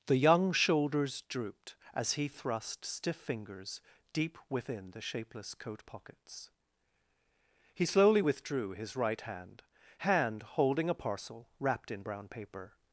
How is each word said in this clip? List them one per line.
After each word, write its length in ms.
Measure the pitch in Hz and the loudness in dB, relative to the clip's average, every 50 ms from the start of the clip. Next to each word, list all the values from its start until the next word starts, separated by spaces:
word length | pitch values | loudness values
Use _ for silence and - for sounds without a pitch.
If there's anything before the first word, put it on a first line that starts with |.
| _ | _
The 100 | - 139 | 2 2
young 340 | 131 135 156 170 175 190 190 | 6 8 6 6 6 4 2
shoulders 680 | 170 - - - 165 151 147 143 147 147 143 135 - - - | 2 2 4 4 4 4 4 2 2 0 0 0 -4 -12 -10
drooped 520 | _ - 131 113 101 - _ _ - - _ - - - | _ -6 -6 -6 -6 -8 _ _ -20 -20 _ -20 -8 -4
as 200 | 127 117 - - | -4 -2 -2 -2
he 140 | 147 147 | -2 -4
thrust 580 | 143 - - - 131 113 110 - - - _ - | -6 -6 -6 -4 -4 -4 -2 -4 -8 -12 _ -8
stiff 320 | - - - - 170 160 | -10 -8 -4 -4 -4 -4
fingers 640 | - - - 123 110 104 101 98 95 95 - - - _ - - _ _ _ - | -4 -6 -6 -6 -6 -6 -12 -12 -12 -12 -12 -12 -14 _ -20 -20 _ _ _ -2
deep 240 | 156 160 165 - - - _ | -2 -2 -2 -6 -16 -10 _
within 420 | 135 123 - - 123 101 95 92 | -4 -4 -4 -4 -8 -8 -8 -12
the 100 | 92 113 | -12 -10
shapeless 520 | - - - 120 113 _ - 107 101 - - | -10 -6 -6 -6 -6 _ -12 -12 -12 -12 -14
coat 320 | _ - 120 107 107 - | _ -10 -10 -10 -10 -12
pockets. 640 | - - 98 _ - - _ _ - - - - - _ _ _ _ _ _ _ _ _ _ _ _ _ _ _ _ _ _ _ _ _ _ _ _ _ | -16 -16 -16 _ -18 -20 _ _ -16 -16 -16 -16 -18 _ _ _ _ _ _ _ _ _ _ _ _ _ _ _ _ _ _ _ _ _ _ _ _ _
He 120 | - 175 | -2 -2
slowly 360 | 160 - 196 196 208 220 214 | 4 6 8 8 8 8 6
withdrew 540 | 185 151 131 - _ - 147 131 110 95 | 6 4 2 0 _ -2 -2 -2 -2 -2
his 240 | 95 92 110 101 - | -4 -6 -8 -6 -2
right 240 | 131 120 110 110 - | 0 0 0 0 -2
hand 420 | - 113 98 90 90 95 104 107 _ _ _ _ - - - - | -6 -10 -10 -10 -10 -14 -18 -20 _ _ _ _ -20 -20 -16 -4
hand 400 | - 190 196 170 131 113 110 107 | 2 4 4 4 4 2 -2 -6
holding 460 | 107 - - - 143 135 139 151 160 170 | -10 -4 2 4 4 4 4 2 2 0
a 60 | 160 | -2
parcel 540 | - - 117 101 - - - 113 117 117 _ _ _ | -2 -2 -4 -4 -4 -6 -14 -14 -16 -18 _ _ _
wrapped 320 | 131 135 123 - - - | 0 0 0 0 -4 -8
in 120 | 117 98 | -8 -8
brown 260 | 98 113 101 101 104 95 | -6 -6 -8 -8 -8 -12
paper. 460 | - 120 104 - - 98 92 107 _ _ _ _ | -10 -12 -12 -10 -10 -12 -12 -12 _ _ _ _